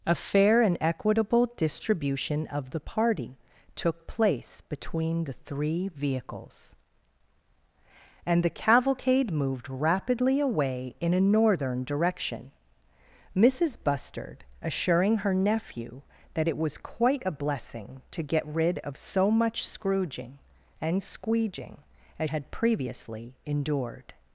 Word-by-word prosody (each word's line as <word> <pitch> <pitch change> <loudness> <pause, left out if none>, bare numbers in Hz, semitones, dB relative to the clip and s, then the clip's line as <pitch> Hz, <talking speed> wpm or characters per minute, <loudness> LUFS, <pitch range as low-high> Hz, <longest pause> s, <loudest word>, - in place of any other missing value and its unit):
A 170 - +4
fair 210 +6 +5
and 185 -6 +2
equitable 220 +8 +2
distribution 155 - -1
of 145 -3 -6
the 160 - -3
party 155 - -1 0.4
took 165 0 -2
place 205 - 0
between 165 +2 -3
the 135 - -7
three 155 +9 -3
vehicles; 140 -5 -6 1.5
and 170 0 +3
the 170 - +2
cavalcade 255 +2 +3
moved 135 -6 -2
rapidly 195 - +1
away 135 - -1
in 170 +1 +1
a 185 - +3
northern 195 - +3
direction, 145 -1 -2 0.9
Missus 260 - +4
Bustard 140 -2 -4
assuring 185 - +2
her 200 -2 0
nephew 185 - -2 0.3
"that 160 0 0
it 165 - 0
was 155 -2 -2
quite 250 +4 +1
a 185 - -1
blessing 135 - -6
to 165 - -5
get 155 +1 0
rid 165 +3 0
of 145 -1 -8
so 190 +1 +1
much 225 +1 +2
scrooging 180 - -3 0.4
and 175 +5 0
squeeging 225 -3 -3 0.4
as 155 -1 -2
had 155 -2 -4
previously 125 - -3
endured." 145 -4 -3
165 Hz, 120 wpm, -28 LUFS, 140-215 Hz, 1.5 s, fair